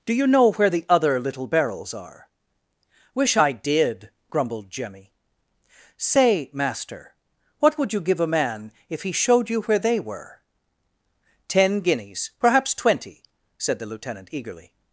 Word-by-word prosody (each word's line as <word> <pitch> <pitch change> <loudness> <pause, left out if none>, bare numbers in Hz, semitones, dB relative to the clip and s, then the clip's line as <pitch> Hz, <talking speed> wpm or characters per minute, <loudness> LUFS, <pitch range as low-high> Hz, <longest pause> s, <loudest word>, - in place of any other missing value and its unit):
"Do 230 - -1
you 270 +4 +1
know 260 -4 +6
where 205 -1 +3
the 170 -1 -2
other 155 -7 +4
little 130 0 -6
barrels 160 +2 -1
are?" - - -15 0.9
"Wish 270 -1 +2
I 145 - +5
did," 135 -4 -1 0.2
grumbled 115 -10 -4
Jemmy. 95 -4 -10 0.8
"Say, 230 - +3
master, 140 - -6 0.5
what 305 0 +4
would 280 -6 -2
you 205 - -2
give 185 0 0
a 170 - +2
man 115 -10 -2 0.2
if 160 - -8
he 190 - -4
showed 240 +4 +3
you 225 -1 -1
where 215 0 +1
they 225 +2 +1
were?" - - -12 1.1
"Ten 195 +1 +3
guineas; 110 - -2
perhaps 265 +2 +4
twenty," - - -1 0.4
said - - -2
the 115 - -9
lieutenant 110 -3 -11
eagerly. - - -11
165 Hz, 150 wpm, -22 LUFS, -, 1.1 s, know